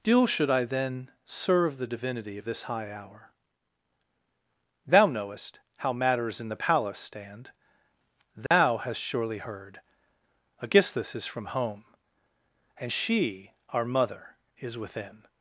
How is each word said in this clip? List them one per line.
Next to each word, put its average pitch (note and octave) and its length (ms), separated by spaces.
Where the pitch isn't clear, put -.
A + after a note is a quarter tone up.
Still B3 220
should D3+ 240
I C3 160
then C3 460
Serve F3 520
the B2+ 80
divinity A2+ 520
of G2+ 120
this A2+ 180
high A2 280
hour! G#2 400
Thou F#3+ 220
knowest G#2 520
how C3+ 140
matters A#2+ 480
in A2+ 100
the A2 60
palace A2+ 440
stand. G#2 500
Thou B2+ 420
hast A2+ 240
surely A2+ 380
heard, G2 420
Aegisthus C3 540
is A2+ 100
from G#2+ 220
home, G#2+ 360
And B2 160
she, A2+ 600
our A#2+ 140
mother, A#2+ 540
is A#2+ 200
within. G#2+ 460